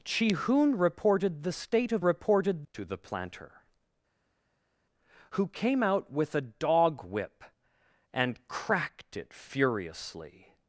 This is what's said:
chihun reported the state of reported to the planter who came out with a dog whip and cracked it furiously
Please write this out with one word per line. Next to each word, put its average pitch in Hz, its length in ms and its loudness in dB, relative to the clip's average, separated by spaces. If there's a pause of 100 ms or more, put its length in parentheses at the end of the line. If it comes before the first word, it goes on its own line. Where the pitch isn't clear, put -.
chihun 226 760 2
reported 180 640 2
the 180 80 -2
state 226 400 -2
of 196 140 0
reported 180 680 2
to 101 120 -8
the 90 120 -6
planter - 640 -10 (1700)
who 196 160 0
came 254 360 0
out 196 280 0
with 147 240 0
a 147 60 2
dog 156 640 0
whip 95 400 -6 (680)
and 127 340 0
cracked - 720 -4
it - 160 -10
furiously 92 1200 -4 (140)